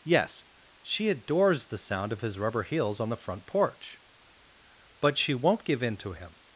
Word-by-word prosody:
Yes, - - +2 0.4
she 215 0 0
adores 185 -2 +3
the 110 - -8
sound 100 +1 -3
of 110 -2 -5
his 110 -4 -5
rubber 110 +1 -1
heels 125 -10 -1
on 115 -1 -2
the 115 - -3
front 120 - -9
porch; - - -1 1.0
but 145 0 +3
she 145 - +4
won't 175 - +3
give 140 -6 0
in 115 -4 -1
to 100 -1 -9
him. 85 -1 -16
115 Hz, 185 wpm, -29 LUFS, 105-150 Hz, 1.0 s, she